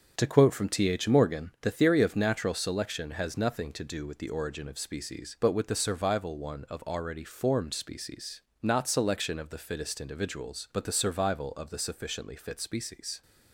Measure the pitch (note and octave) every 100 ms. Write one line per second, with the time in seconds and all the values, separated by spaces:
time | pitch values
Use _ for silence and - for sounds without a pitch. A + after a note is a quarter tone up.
0 | _ - - - C3+ - G2+ - G2 F2+
1 | - C#3 F#2+ D#2 E2 _ G#2 - D#3+ E3
2 | G2 G#2 G#2+ A2 F#2+ E2+ - F#2 G#2 -
3 | D#2 D#2 F2 G2 A2+ - D#2 - D#2 D#2+
4 | D2 D2 - D#2+ D2+ D2 C#2+ C#2 - -
5 | - B1+ - - A2+ G2 - G#2+ - F2
6 | F#2+ G#2 F#2 D2+ D2 C#2+ C#2 F2 - F2
7 | E2 D#2+ D#2+ - B2 C3+ D#2+ - - -
8 | - - - - _ _ G#2+ A2+ - -
9 | G#2 G2 - D#2+ D2+ D#2+ - D#2+ D2+ -
10 | D2 D2+ F#2+ D2 A#1+ - - G2+ - -
11 | G2 F2 G2 E2 C#2 - D#2 E2+ - -
12 | - - - D2+ - - - A#2 - -
13 | - - _ _ _